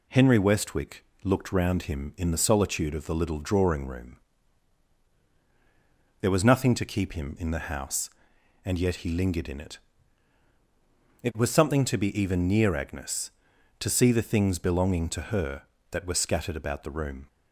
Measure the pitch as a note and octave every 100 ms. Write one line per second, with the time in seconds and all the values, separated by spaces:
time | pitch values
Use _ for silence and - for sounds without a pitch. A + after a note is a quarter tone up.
0 | _ C3 C3 A#2 G2 G#2 - D2+ C#2+ -
1 | _ _ F#2+ F#2+ - F#2+ F2 F2+ - C#2+
2 | C#2+ - F2 E2 - G#2+ F#2+ - D#2 D2
3 | D2 E2 E2 D#2 D2+ G2+ F#2 D2+ C2 B1+
4 | A#1+ B1+ _ _ _ _ _ _ _ _
5 | _ _ _ _ _ _ _ _ _ _
6 | _ _ G2+ F#2+ G#2+ C3 C3 A#2 F#2 -
7 | F#2 E2 C#2+ - E2 D#2+ - D2 C2+ -
8 | - _ _ _ _ _ G2 F2+ F2+ -
9 | E2+ E2+ F#2 F2 - C#2 D#2 - _ _
10 | _ _ _ _ _ _ _ _ _ _
11 | _ _ B2 A2 A#2+ - D#3 C#3+ C3 A2
12 | G2 G#2 F#2+ F2+ F2+ G#2 G#2+ D2 C#2 C#2+
13 | - - - _ _ _ _ _ G2+ -
14 | B2 A#2 - A2 G2 F2+ F#2 F2 F#2 F2
15 | E2 - D2+ G#2 C#2+ C#2 _ _ _ F2
16 | F2+ E2+ - F2 - D2+ D2 C#2 D2+ D2
17 | D2+ C2+ C#2 _ _